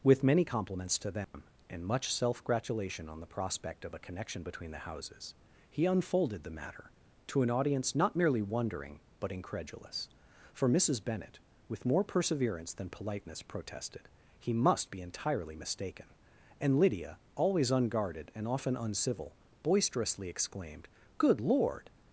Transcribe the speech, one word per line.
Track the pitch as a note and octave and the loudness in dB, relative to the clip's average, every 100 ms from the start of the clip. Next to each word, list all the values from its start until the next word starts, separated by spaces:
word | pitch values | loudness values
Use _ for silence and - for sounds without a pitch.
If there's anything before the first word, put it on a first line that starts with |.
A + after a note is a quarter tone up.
With | C3+ C3 | 8 8
many | C3+ E3 | 8 4
compliments | F3 A#2 F#2+ F#2 F#2 - | 4 0 -2 -4 -2 -4
to | G#2 | -2
them, | F#2+ G2 C#2+ - - - | -4 -6 -10 -18 -20 -12
and | E2+ | -8
much | F2+ B2+ - | -2 -2 0
self | - A#2+ A#2+ | 0 0 0
gratulation | - A#2 - A2 F#2+ - D#2+ | 0 0 0 -4 -2 -6 -8
on | D#2+ | -10
the | E2+ | -10
prospect | - F#2 - E2 - | -6 -4 -4 -6 -8
of | F2 | -10
a | - | -10
connection | - F#2 - - | -10 -8 -8 -6
between | F2 - E2 | -8 -8 -10
the | D2+ E2+ | -8 -8
houses, | D2+ - - - - - - - | -10 -10 -14 -16 -16 -20 -20 -10
he | - | 0
unfolded | F3 F#3 - F#3 D3+ G2 | 4 4 2 2 2 -2
the | E2 | -6
matter, | D#2+ D#2 - - - - - - | -10 -10 -12 -20 -20 -20 -20 -2
to | C#3+ | 2
an | A#2+ | 4
audience | B2 C#3+ C#3 B2+ | 2 2 0 0
not | C#3+ F#3+ | 2 2
merely | E3 E3+ A#2+ | 4 4 4
wondering, | G2+ A#2 A#2 D#2+ C#2+ D2 - - | 2 0 0 -2 -8 -14 -20 -6
but | G2 | -4
incredulous; | F#2 - G2 D#2+ - - - - - - - - | -4 -6 -6 -6 -12 -10 -10 -10 -16 -20 -20 -20
for | - B2+ | 2 4
Missus | D3+ - B2+ | 6 4 2
Bennet, | - A2 - - _ - - | -2 -4 -6 -18 _ -20 -10
with | A2+ | -4
more | B2+ D#3 | 2 2
perseverance | G#3 F3+ - D3 A#2+ E2+ E2 | 4 0 2 2 0 -2 -8
than | - F2+ | -8 -8
politeness, | - G2+ G2+ - D#2 | -6 -6 -6 -8 -12
protested | - F#2+ - C2+ - - - - _ - | -8 -10 -8 -10 -10 -14 -18 -20 _ -8
he | - | -2
must | A#2 C#3+ - - | 4 4 2 -2
be | F#2+ | -8
entirely | F2+ - D3+ B2+ D#2 D#2 | -8 -4 -2 -2 -4 -8
mistaken; | - - F#2+ - - - - - - - | -8 -6 -8 -8 -20 -20 -20 -20 -20 -2
and | D3 C3+ | 2 6
Lydia, | F#3 F#2+ D2+ - - | 4 2 -6 -14 -14
always | - F3 F#3 A#2+ | 0 2 4 4
unguarded | C3 A#2+ A2+ G2 D#2+ D2 | 4 4 2 -2 -6 -10
and | G#2+ G#2+ | -6 -2
often | C3+ C3+ B2+ | -2 -2 -2
uncivil, | A2+ G2+ - G#2+ D2 - - _ | -2 -2 -2 -2 -6 -12 -20 _
boisterously | D3 G3 - B2 G#2+ - F#2 | 2 2 2 -2 -2 -4 -6
exclaimed, | - - G2+ D#2+ D2+ - - - - | -4 -6 -6 -10 -14 -18 -20 -20 2
"Good | D4+ D#3 | 4 4
Lord! | B2+ C4+ A2+ A#1+ - - - | 4 4 2 -2 -14 -20 -20